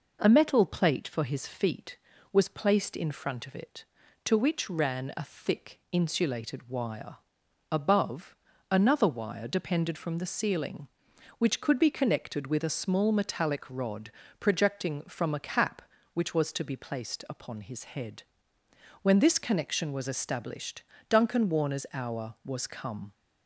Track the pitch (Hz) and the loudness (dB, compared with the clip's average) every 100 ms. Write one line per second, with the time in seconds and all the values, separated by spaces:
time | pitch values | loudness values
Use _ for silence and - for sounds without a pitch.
0 | _ _ 208 254 311 254 185 - 175 131 | _ _ 6 8 6 4 2 4 2 2
1 | - - 127 139 - - 190 - - - | -4 -4 -2 -4 -6 -2 -2 -2 -12 -18
2 | _ _ _ 196 185 - 208 208 - - | _ _ _ 2 2 0 2 2 0 -4
3 | 160 - 147 123 135 - - - - _ | -4 -4 -6 -6 -10 -12 -14 -18 -20 _
4 | _ _ - 220 262 320 - 165 143 131 | _ _ 0 2 2 -2 -6 0 0 0
5 | 135 - 139 - - - - - _ 180 | -6 -8 -10 -6 -4 -4 -6 -20 _ 0
6 | 165 - 165 120 117 123 117 127 117 110 | 0 0 -2 -2 -6 -12 -8 -4 -4 -6
7 | - - _ _ _ _ _ 156 143 202 | -12 -16 _ _ _ _ _ -2 4 4
8 | - 139 - _ _ _ _ 190 208 294 | 2 -4 -12 _ _ _ _ 4 4 4
9 | 190 117 110 110 117 185 - 170 165 160 | 2 0 -8 -8 -4 -4 0 0 0 -4
10 | 170 165 180 - 214 180 143 - 143 _ | -6 -6 -6 -4 -2 -2 -4 -8 -14 _
11 | _ _ - _ 233 - - 262 311 - | _ _ -20 _ 0 2 2 4 4 4
12 | 262 147 - 147 135 151 160 - - 185 | 2 2 0 -6 0 0 0 -4 0 2
13 | 208 214 196 - 156 143 - 131 123 104 | 2 2 -2 -2 -2 -2 -6 -6 -4 -6
14 | 110 - - _ 214 175 202 - 170 147 | -10 -18 -20 _ 0 4 2 0 -6 -6
15 | 170 - 160 147 - - 175 - _ _ | -10 -4 -2 -2 -2 0 0 -2 _ _
16 | _ - 170 165 156 - 139 135 - 135 | _ -4 0 0 0 -4 -6 -8 -8 -10
17 | 117 - - - - 110 95 123 - 147 | -8 -10 -12 -14 -10 -10 -10 -14 -10 -8
18 | 113 101 _ _ _ _ _ _ - - | -8 -12 _ _ _ _ _ _ -20 -2
19 | 196 196 302 - - 190 143 - 156 135 | 4 6 6 4 0 -2 0 -4 -4 -4
20 | 131 123 - 127 110 - - - _ - | -4 -6 -4 -6 -6 -10 -12 -14 _ -20
21 | _ 226 233 240 214 160 143 139 - 143 | _ 4 4 2 2 2 2 -2 -6 -6
22 | 123 113 110 - 135 127 - - 131 104 | -4 -4 -6 -10 -8 -6 -6 -8 -8 -8
23 | 104 _ _ _ | -12 _ _ _